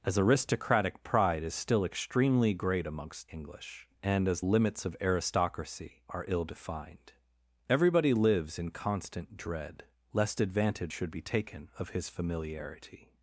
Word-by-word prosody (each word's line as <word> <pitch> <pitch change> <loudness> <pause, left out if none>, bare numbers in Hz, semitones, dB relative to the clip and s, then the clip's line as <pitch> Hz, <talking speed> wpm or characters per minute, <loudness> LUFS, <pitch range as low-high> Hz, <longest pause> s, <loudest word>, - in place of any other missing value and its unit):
As 95 +1 -1
aristocratic 130 +7 +3
pride 85 -4 +3
is 80 - -5
still - - +1
extremely 125 -5 +2
great 90 -2 -1
amongst 75 0 -10
English, 75 -3 -13
and 100 -1 +1
as 90 -2 0
limits 105 +2 +2
of 90 -3 -5
aristocracy 90 -7 -1
are - - -6
ill 90 -3 0
defined, 80 - -11 0.6
everybody 170 -5 +5
lives 105 -9 +3
in 85 -1 -5
constant 100 0 -5
dread 80 -3 -8 0.3
lest 105 +1 +1
advantage 105 -3 0
should 85 +1 -5
be - - -8
taken - - -4
of - - -7
his - - -4
familiarity. 80 -3 -8
95 Hz, 135 wpm, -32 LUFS, 85-105 Hz, 0.6 s, everybody